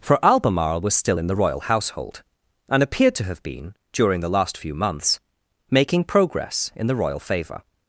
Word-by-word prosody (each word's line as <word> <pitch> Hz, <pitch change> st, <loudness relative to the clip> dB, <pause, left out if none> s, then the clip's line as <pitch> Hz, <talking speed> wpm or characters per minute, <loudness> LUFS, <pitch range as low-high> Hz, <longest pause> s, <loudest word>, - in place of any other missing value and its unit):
For 145 Hz, -, +4 dB
Albemarle 85 Hz, -, +3 dB
was 105 Hz, +1 st, +2 dB
still 95 Hz, -3 st, +2 dB
in 85 Hz, +1 st, -4 dB
the 95 Hz, -, -1 dB
royal 100 Hz, 0 st, 0 dB
household, 110 Hz, -2 st, -3 dB, 0.5 s
and 135 Hz, +1 st, +4 dB
appeared 255 Hz, -, +3 dB
to -, -, -2 dB
have 90 Hz, -4 st, -8 dB
been, -, -, -12 dB, 0.2 s
during 95 Hz, -2 st, +2 dB
the 85 Hz, +1 st, -4 dB
last 95 Hz, -1 st, 0 dB
few 75 Hz, -2 st, -10 dB
months, 75 Hz, -1 st, 0 dB, 0.5 s
making 140 Hz, +7 st, +3 dB
progress 190 Hz, -2 st, 0 dB
in 110 Hz, -, -4 dB
the 130 Hz, +1 st, 0 dB
royal 70 Hz, -10 st, -3 dB
favour. -, -, -6 dB
100 Hz, 185 wpm, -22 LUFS, 85-140 Hz, 0.5 s, For